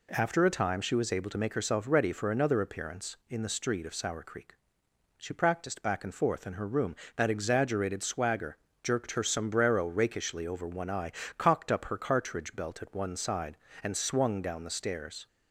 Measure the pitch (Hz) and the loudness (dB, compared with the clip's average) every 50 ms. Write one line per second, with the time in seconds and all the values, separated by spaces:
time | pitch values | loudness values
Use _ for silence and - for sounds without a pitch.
0 | _ - - - 113 - - 165 175 185 - - 107 90 92 98 - - 123 120 | _ -4 0 0 0 2 4 4 4 4 4 2 0 2 2 0 0 0 0 0
1 | 113 - 92 95 92 104 - 101 107 110 - 113 104 - 117 107 104 127 156 151 | 2 2 0 -2 -2 -2 -2 0 0 0 0 -2 0 2 0 0 2 4 4 4
2 | 117 90 90 - - 104 107 120 147 151 139 110 98 - - - 80 78 82 98 | 4 2 0 0 0 0 2 2 2 4 4 2 2 0 -4 -8 -8 -8 -8 -10
3 | - - - _ _ _ 127 113 110 101 - - - 131 110 87 78 78 - - | -10 -12 -12 _ _ _ -6 -4 -4 -2 -4 -4 -2 -2 -2 -2 -2 -6 -8 -4
4 | - 95 82 80 - - - - - - - _ _ _ _ _ _ _ _ _ | -4 -4 -4 -6 -10 -12 -14 -14 -16 -16 -20 _ _ _ _ _ _ _ _ _
5 | _ _ _ _ - - - - 175 170 170 165 - 127 - - - 107 98 - | _ _ _ _ -12 -12 -2 4 4 4 4 2 -4 -10 -10 -2 0 0 0 0
6 | - 98 - - 156 123 87 - - 98 92 95 104 101 120 147 123 87 80 - | -2 -10 0 2 2 2 2 0 -4 -8 -6 -4 -4 0 2 2 2 0 -2 -8
7 | - - _ - 117 110 110 104 101 113 123 127 139 123 117 101 98 98 98 98 | -14 -10 _ 2 2 2 2 0 2 4 4 4 4 4 2 2 2 2 0 -2
8 | - - - - 123 117 113 98 87 76 - _ _ _ _ _ - - 120 120 | -4 -4 0 2 2 2 2 0 -4 -8 -10 _ _ _ _ _ 0 2 2 2
9 | - - - 120 110 - - 113 110 110 104 113 117 120 117 98 85 85 85 98 | 0 -2 -2 -2 0 0 0 0 0 2 4 6 6 6 6 4 2 2 4 4
10 | 117 - - 101 - - - 85 82 85 92 90 90 85 87 90 90 92 98 98 | 2 4 2 -4 -6 -4 -4 -4 -4 -4 -4 -4 -6 -6 -6 -6 -4 -2 -2 -2
11 | 85 82 - - - - - - - 170 160 - - - 120 - - - 101 98 | -4 -4 -8 -8 -12 -10 -8 2 4 4 4 4 2 0 0 0 0 -6 -6 -6
12 | - - 135 127 - - - 87 80 - - - 87 80 - - - - - 95 | 0 2 2 2 2 -2 -6 -6 -6 -6 -6 -6 -6 -6 -6 -10 -12 -8 -4 -4
13 | 98 92 90 87 - - 104 90 82 76 76 _ _ - - - - 101 98 - | -4 -2 -4 -4 -4 -2 -2 -2 -2 -6 -8 _ _ -20 -18 -8 -6 -4 -2 -2
14 | - - - 131 135 117 104 98 87 90 82 82 82 85 - - - 107 90 80 | -2 0 2 4 4 4 2 0 -2 -4 -4 -4 -6 -6 -8 -4 -4 -4 -4 -4
15 | 76 78 - - - _ _ _ _ _ | -8 -10 -12 -14 -16 _ _ _ _ _